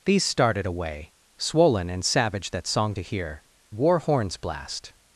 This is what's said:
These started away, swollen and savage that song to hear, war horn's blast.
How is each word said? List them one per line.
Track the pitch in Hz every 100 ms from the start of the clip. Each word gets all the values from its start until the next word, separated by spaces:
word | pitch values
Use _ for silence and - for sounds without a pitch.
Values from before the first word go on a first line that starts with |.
These | - 196
started | - - 120 101
away, | 92 87 82 76 80 _ _ _
swollen | - 151 170 104 87
and | 92
savage | 90 143 110 101 -
that | 92
song | - 117 107
to | 98
hear, | 87 104 82 76 _ _ _
war | 107 151 175
horn's | - 143 98 -
blast. | 92 76 85 - - _ _